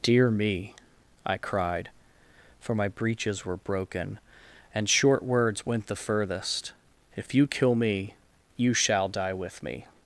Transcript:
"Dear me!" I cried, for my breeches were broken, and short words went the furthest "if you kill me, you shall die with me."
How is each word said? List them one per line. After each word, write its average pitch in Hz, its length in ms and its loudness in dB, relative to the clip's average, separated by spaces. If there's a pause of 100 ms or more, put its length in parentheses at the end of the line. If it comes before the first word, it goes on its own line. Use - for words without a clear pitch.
"Dear 123 280 6
me!" 104 420 0 (540)
I 95 100 0
cried, 87 520 -4 (680)
for - 140 -4
my 107 140 0
breeches 113 580 -4
were 90 120 -4
broken, 95 640 -4 (540)
and 104 160 -2
short 135 320 4
words 120 420 0
went 117 240 -2
the 107 80 -4
furthest 101 800 -4 (420)
"if - 200 -8
you 139 100 8
kill 127 300 2
me, 104 400 -2 (420)
you 123 160 2
shall 98 360 2
die 95 240 -4
with 92 280 -8
me." 65 240 -8 (200)